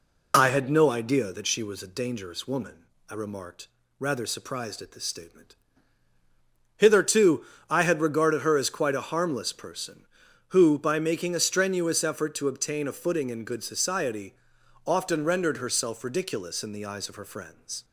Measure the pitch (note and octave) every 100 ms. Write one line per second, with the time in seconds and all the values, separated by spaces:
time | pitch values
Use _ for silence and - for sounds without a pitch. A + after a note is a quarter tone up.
0 | _ _ _ C3+ C3 C#3 B2+ D3+ D3+ A#2+
1 | A2+ C3+ G2+ F2+ G2+ - G#2+ F#2 F#2+ F2+
2 | B2 A#2 F#2 E2+ - C3+ F#2+ - _ _
3 | _ G#2+ G#2 G2+ F2 - - _ _ _
4 | C3+ C3+ G#2+ - - C3 A2+ F#2+ F2+ F#2
5 | - - E2 D#2+ - _ _ _ _ _
6 | _ _ _ _ _ _ _ _ G#3+ G#3
7 | - A3 G3 C#3+ - - _ E3 E3+ D#3+
8 | D#3 D3 D#3+ D3+ D3+ D3 B2 - D3 C3+
9 | - D#3+ F3 B2 F#2 - F#2 D#2+ - F2+
10 | _ _ - _ _ F#3 E3 D3 D#3+ D#3
11 | D#3+ E3 F3 E3+ - F#3 F#3+ F#3 E3+ D#3
12 | D#3+ D3 D3+ - C#3+ C3 - D3+ C#3+ -
13 | E3+ E3 B2+ A#2 G#2 F#2+ - G#2+ - F#3
14 | C#3 G#2+ G2 _ _ _ _ - - F3+
15 | F#3 D#3+ D3+ F#3 E3+ C3 A#2+ - A#2+ A2+
16 | B2 E3 F3+ A#2 F2 - A2 G#2 G#2 G2+
17 | - G#2 G2 G#2+ E2 E2 - - _